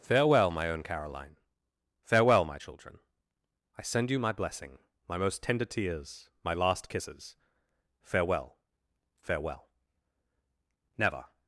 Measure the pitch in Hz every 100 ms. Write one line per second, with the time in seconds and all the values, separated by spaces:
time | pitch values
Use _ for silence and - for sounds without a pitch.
0 | - 120 151 139 95 80 82 82 76 82
1 | 76 69 71 78 _ _ _ _ _ _
2 | - 113 117 113 80 73 - 71 - -
3 | _ _ _ _ _ _ _ - - 117
4 | 123 135 113 110 87 - 69 67 _ _
5 | - 87 98 - - 120 120 - 95 80
6 | 71 - - _ 85 85 90 90 - 92
7 | 78 76 - _ _ _ _ _ _ _
8 | - 92 87 85 65 _ _ _ _ _
9 | _ _ - 80 76 71 _ _ _ _
10 | _ _ _ _ _ _ _ _ _ -
11 | 104 69 - _